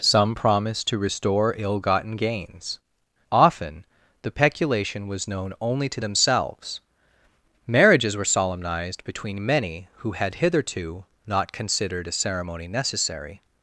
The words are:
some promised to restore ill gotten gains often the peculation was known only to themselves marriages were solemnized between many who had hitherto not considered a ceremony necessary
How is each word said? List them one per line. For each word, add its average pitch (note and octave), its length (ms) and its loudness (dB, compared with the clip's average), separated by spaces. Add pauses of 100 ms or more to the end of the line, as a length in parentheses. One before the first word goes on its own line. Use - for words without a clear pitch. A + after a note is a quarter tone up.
some G#2+ 300 4
promised A2 540 2
to A#2+ 100 0
restore G2+ 640 2
ill G#2 200 0
gotten G2 360 0
gains G#2 640 -6 (520)
often G#2 520 4 (400)
the A2 80 -4
peculation A#2 760 0
was G2 200 -6
known F#2+ 340 -6
only C3 280 -2
to B2 120 -6
themselves G#2 800 0 (880)
marriages A#2+ 480 6
were G2+ 80 -4
solemnized F2+ 800 -2
between G2 420 -8
many F#2 520 -2
who G#2+ 160 -4
had F#2+ 220 -4
hitherto F#2+ 680 -2 (240)
not G2 240 0
considered F#2 560 -4
a E2+ 60 -8
ceremony F2 560 -4
necessary F2+ 720 -6 (220)